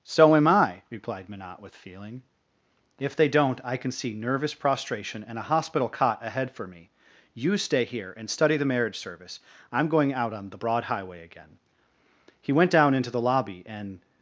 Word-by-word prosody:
"So 155 0 +7
am 155 0 +6
I," 90 - +4
replied 100 -4 -10
Minot 95 -1 -14
with 100 - -19
feeling. 105 +7 -16 0.7
"If 140 0 -5
they 155 0 +4
don't 140 -3 +2
I 125 0 -4
can 130 0 -6
see 125 -3 -6
nervous 135 +7 -3
prostration 135 -7 -3
and 115 +1 -12
a 115 - -9
hospital 160 -6 0
cot 115 - -1
ahead 130 +4 -4
for 130 - -11
me. 90 -2 -20 0.5
You 160 - 0
stay 195 -11 0
here 115 -7 -9
and 110 -1 -12
study 155 +5 +2
the 145 - -2
marriage 120 -6 -1
service - - -12 0.3
I'm 150 +6 0
going 150 -3 +3
out 120 -4 -3
on 100 -3 -11
the 95 - -17
broad 115 +3 -2
highway 90 -4 -7
again." 85 - -23 0.8
He 140 - -2
went 175 +4 +5
down 150 -5 +6
into 125 -2 -2
the 120 -1 -2
lobby 120 -8 -1
and 100 -4 -12
120 Hz, 190 wpm, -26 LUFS, 105-140 Hz, 0.8 s, So